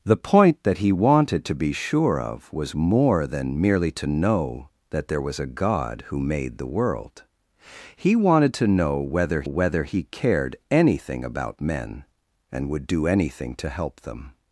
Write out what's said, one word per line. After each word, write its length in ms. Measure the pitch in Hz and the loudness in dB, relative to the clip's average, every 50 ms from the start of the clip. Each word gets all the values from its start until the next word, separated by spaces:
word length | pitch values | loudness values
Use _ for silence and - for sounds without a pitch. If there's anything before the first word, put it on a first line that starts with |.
| _ | _
The 140 | 101 110 | 2 0
point 460 | - - - - 202 202 175 151 _ - | 0 2 4 6 8 8 8 4 _ 0
that 160 | 101 92 85 | -2 0 2
he 120 | 101 101 | 2 2
wanted 540 | 95 87 104 131 147 151 151 - 101 82 - | 2 4 4 4 4 4 4 2 0 -4 -2
to 100 | - 82 | -4 -4
be 160 | 67 78 76 | -2 0 -2
sure 480 | 69 - - - - 151 165 131 82 67 | -2 -4 -4 -2 0 0 2 2 0 -2
of 320 | 60 57 57 60 - - | -4 -6 -8 -10 -14 -10
was 220 | - 78 73 69 - | -8 -6 -6 -4 -2
more 540 | 73 80 87 107 123 143 135 101 82 73 | 0 2 2 4 4 4 4 2 2 0
than 340 | 65 64 71 67 65 69 76 | -2 -4 -4 -4 -4 -2 0
merely 300 | 90 101 101 92 85 80 | 2 2 4 2 2 -2
to 160 | - - - | -2 -4 -4
know 640 | 71 73 76 87 104 113 92 78 64 60 62 64 - _ _ _ _ | -2 0 0 2 2 2 0 -2 -4 -8 -12 -14 -18 _ _ _ _
that 200 | - 78 71 - | -6 -6 -4 -4
there 120 | 78 73 | -4 -4
was 180 | 69 71 67 - | -4 -6 -6 -6
a 60 | 71 | -8
God 600 | 65 62 - 95 104 110 82 64 57 58 55 - | -8 -6 -4 -2 -2 0 -2 -4 -6 -8 -12 -10
who 120 | - 73 71 | -6 -4 -2
made 380 | 67 69 76 71 65 64 57 | -2 -2 -2 -2 -4 -6 -8
the 80 | - 69 | -10 -10
world; 580 | 62 69 101 123 113 71 55 52 - _ - _ _ _ _ _ _ _ _ _ - - - - - - | -6 -4 -2 -2 -2 -4 -6 -10 -16 _ -20 _ _ _ _ _ _ _ _ _ -20 -20 -20 -20 -20 -20
he 200 | _ - 180 220 | _ 2 2 2
wanted 360 | 233 208 185 160 156 147 135 117 | 4 4 4 6 6 4 4 2
to 120 | - 120 | 2 2
know 320 | 104 98 92 85 73 71 71 | 4 4 4 4 2 0 -2
whether 440 | 71 67 71 87 87 76 82 76 | -4 -2 0 0 0 0 0 -2
whether 420 | 71 73 69 85 90 90 73 82 73 | -4 -4 -2 0 0 0 0 -2 -2
He 180 | 73 - 95 76 | -2 -4 -6 -6
cared 540 | _ - - - 127 98 76 67 65 64 - _ _ | _ -10 -4 0 0 0 0 -2 -4 -8 -12 _ _
anything 540 | 139 156 170 143 85 69 - - 67 62 64 | 2 4 4 4 2 0 -4 -8 -8 -8 -8
about 380 | 62 58 67 64 57 - _ | -8 -6 -6 -8 -8 -6 _
men, 420 | 73 78 80 69 58 53 53 65 69 _ _ _ _ _ _ _ _ _ | -4 -4 -2 -4 -6 -8 -12 -14 -16 _ _ _ _ _ _ _ _ _
and 180 | - 65 69 69 | -8 -6 -4 -4
would 200 | 73 76 67 - | -4 -6 -4 -2
do 180 | 92 80 76 | -2 0 2
anything 480 | 82 95 101 85 69 - - 65 62 62 | 2 2 2 0 0 -4 -8 -10 -10 -10
to 140 | - - 76 | -8 -8 -8
help 320 | 69 95 82 69 _ - | -6 -6 -8 -8 _ -12
them. 320 | - 69 55 57 62 67 - _ _ _ | -16 -14 -14 -12 -14 -16 -20 _ _ _